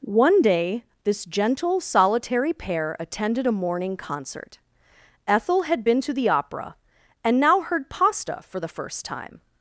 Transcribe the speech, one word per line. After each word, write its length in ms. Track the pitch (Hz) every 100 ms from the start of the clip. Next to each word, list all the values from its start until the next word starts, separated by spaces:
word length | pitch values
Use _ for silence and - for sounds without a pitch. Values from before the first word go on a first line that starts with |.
One 380 | - 208 285 403
day, 440 | 226 170 175 226 _ _
this 220 | - 208
gentle, 540 | 175 202 214 269 349 370
solitary 720 | - 214 190 233 - 247 294
pair 420 | 339 - 165 156 -
attended 460 | 170 - 214 233
a 60 | 254
morning 460 | 208 180 175 185 190
concert. 600 | - 147 - - - - _ _ _ _ _ _ -
Ethel 360 | 208 - 370
had 220 | 320 320
been 160 | 220 247
to 140 | 262
the 160 | 262 233
Opera, 460 | 147 - 139 131 - _ _ _ _
and 160 | 226 247
now 220 | 294 381
heard 280 | 339 339 269
Pasta 520 | - 392 415 - - -
for 120 | 185
the 80 | 160
first 400 | - 147 - -
time. 340 | 123 - - _ _